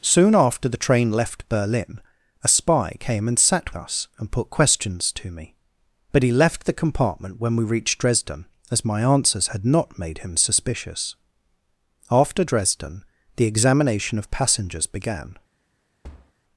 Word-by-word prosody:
Soon 190 +4 +5
after 130 - +3
the 120 -2 -7
train 120 -4 +2
left 115 +2 -4
Berlin 110 +1 -4 0.4
a - - -5
spy - - +3
came 110 -2 -4
and 120 0 -2
sat - - +4
us - - -5
and - - -10
put - - -6
questions 90 -4 +2
to 95 - -12
me, 80 -2 -18 0.6
but 145 - +3
he 125 - +3
left 160 +7 +2
the - - -1
compartment 120 - -4
when 115 0 -2
we 115 - 0
reached 115 0 -1
Dresden 90 - -1 0.2
as 120 -3 0
my 105 -1 -3
answers 125 -7 +3
had 110 -2 -9
not 150 -2 0
made 80 -3 -10
him 90 -3 -13
suspicious. - - 0 0.9
After 145 +9 +2
Dresden 95 - -2 0.3
the 120 - +2
examination 115 -1 +1
of 105 - -9
passengers 95 - 0
began. - - -9
115 Hz, 150 wpm, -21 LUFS, 100-130 Hz, 0.9 s, Soon